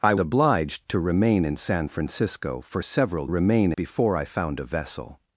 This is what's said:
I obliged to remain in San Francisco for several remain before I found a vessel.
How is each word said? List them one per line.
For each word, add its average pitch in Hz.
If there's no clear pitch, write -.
I 104
obliged 95
to 98
remain 90
in 76
San 85
Francisco -
for 90
several 85
remain 92
before 92
I 73
found 76
a 71
vessel. 71